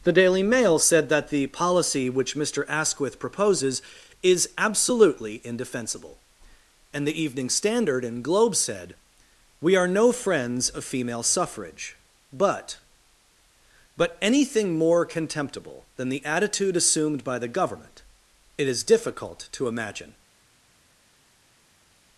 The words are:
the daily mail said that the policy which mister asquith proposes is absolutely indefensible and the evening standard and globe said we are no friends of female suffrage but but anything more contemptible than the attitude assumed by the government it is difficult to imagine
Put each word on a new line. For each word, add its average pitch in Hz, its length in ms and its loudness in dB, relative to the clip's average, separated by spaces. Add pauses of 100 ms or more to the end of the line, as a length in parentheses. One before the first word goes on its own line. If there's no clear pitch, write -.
the 175 80 4
daily 185 300 4
mail 208 380 4
said 156 300 4
that 147 200 0
the 143 180 0
policy 165 600 0
which 127 260 -2
mister 143 320 -4
asquith 147 520 -4
proposes 139 640 0 (400)
is 180 340 4
absolutely 190 840 2
indefensible 117 800 -10 (720)
and 143 160 -4
the 160 140 -2
evening 139 300 -4
standard 202 520 0
and 120 200 -8
globe 190 320 2
said 92 400 -4 (640)
we 180 160 4
are 180 120 4
no 208 240 4
friends 127 580 -2
of - 140 -10
female 120 380 -6
suffrage 107 760 -4 (360)
but 135 440 -2 (1160)
but 170 280 0
anything 220 520 2
more 165 300 4
contemptible 135 800 -8 (120)
than 127 120 -4
the 135 160 -6
attitude 190 500 0
assumed 151 480 0
by 127 140 -6
the 120 120 -6
government 120 520 -6 (560)
it 143 100 0
is 123 160 -2
difficult 131 680 0
to 131 160 -4
imagine 107 480 -8 (2000)